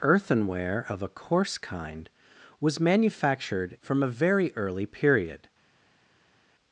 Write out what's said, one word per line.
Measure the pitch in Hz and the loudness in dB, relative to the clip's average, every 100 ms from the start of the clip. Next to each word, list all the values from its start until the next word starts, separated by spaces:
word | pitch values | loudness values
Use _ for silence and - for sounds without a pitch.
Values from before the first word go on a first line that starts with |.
Earthenware | - 196 - 120 101 90 90 104 - | 4 2 4 0 2 -2 -2 -4 -4
of | 101 | -8
a | 98 | -8
coarse | - - 170 196 - | -10 -2 0 0 -6
kind | - 90 78 78 - _ _ - - _ | -8 -8 -8 -12 -16 _ _ -20 -20 _
was | 151 143 | -2 2
manufactured | 165 202 220 - 147 135 - 95 90 80 | 2 4 2 2 0 0 -2 -4 -4 -10
from | - 139 | -4 0
a | 139 | 0
very | 117 170 196 175 | 0 2 2 0
early | - 98 92 | -2 -4 -4
period. | 104 - 147 127 85 73 - _ _ _ _ _ _ _ _ _ _ _ _ | -6 2 4 4 2 -10 -18 _ _ _ _ _ _ _ _ _ _ _ _